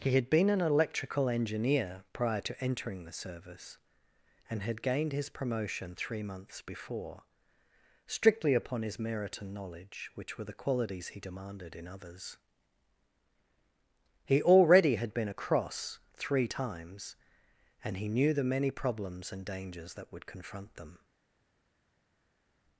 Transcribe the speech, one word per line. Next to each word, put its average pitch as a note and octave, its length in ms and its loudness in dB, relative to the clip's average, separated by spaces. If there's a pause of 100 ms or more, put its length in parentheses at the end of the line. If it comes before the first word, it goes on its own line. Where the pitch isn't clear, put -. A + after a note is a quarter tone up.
He C3 140 2
had B2+ 160 4
been F3+ 180 6
an G3+ 120 4
electrical D3 680 2
engineer A2 800 2
prior A2 300 0
to - 220 -6
entering A2+ 420 -2
the E2 60 -12
service, F2 680 -12 (720)
and G#2+ 140 -2
had A2+ 180 -2
gained C#3 320 0
his C#3 160 -4
promotion A2 680 -4
three A2 280 -6
months G2 380 -10
before F#2 640 -8 (840)
strictly G#3+ 460 4
upon A#2+ 280 0
his A2 180 -4
merit A2 420 -4
and G2 120 -8
knowledge, F#2+ 640 -10
which - 220 -10
were A2 60 -6
the G2+ 80 -6
qualities G#2+ 580 -2
he - 100 -12
demanded F#2+ 560 -10
in E2+ 120 -10
others. F2+ 480 -12 (1900)
He C#3 160 4
already F3 540 10
had G#2+ 180 -2
been A2 160 0
"across" - 720 -2 (160)
three C3 320 0
times, F#2+ 680 -8 (680)
and F#2+ 140 -2
he G#2 100 -2
knew C3 260 4
the C#3 80 2
many C3+ 300 0
problems G2+ 600 -4
and F#2+ 140 -8
dangers F#2 500 -8
that - 200 -12
would F2 140 -12
confront F#2+ 480 -12
them. E2 240 -14 (1800)